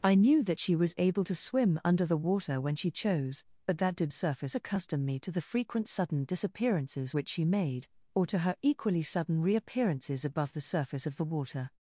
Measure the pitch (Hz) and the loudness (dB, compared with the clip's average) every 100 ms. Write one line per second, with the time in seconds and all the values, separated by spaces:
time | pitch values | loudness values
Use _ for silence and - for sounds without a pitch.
0 | 190 196 220 311 190 160 - 165 170 - | 6 6 6 6 2 0 2 2 2 2
1 | 185 180 180 180 - 262 226 160 175 180 | 0 2 -2 0 0 2 2 2 2 2
2 | 165 160 160 196 175 131 139 147 180 - | 2 0 0 -2 -2 -2 -2 -2 -2 -2
3 | 214 170 135 135 - - - 165 185 175 | -2 0 -2 -6 -8 -8 -4 0 0 0
4 | 160 - 170 139 139 247 - 196 - 147 | -2 0 -2 -2 -4 -4 -4 -4 -2 -2
5 | 135 135 - 170 - 240 240 226 214 - | -2 -4 -4 -6 -4 -4 -2 -4 -2 -2
6 | 180 147 139 180 - - 240 185 131 139 | -2 -2 -2 -2 -4 -2 0 0 -2 -4
7 | 131 151 - - 160 202 160 123 - - | -2 -2 -2 -2 0 2 0 -4 -8 -20
8 | _ 196 180 185 175 175 285 294 220 175 | _ -2 0 0 0 0 0 0 0 0
9 | 156 180 160 160 170 214 - 254 226 139 | 0 -2 0 2 2 0 -2 -2 0 0
10 | - 135 143 156 143 151 - 175 135 139 | -4 -4 -2 -2 -4 -2 -2 -2 -2 -4
11 | 151 139 156 160 135 135 131 _ _ | -6 -4 -4 -4 -4 -6 -8 _ _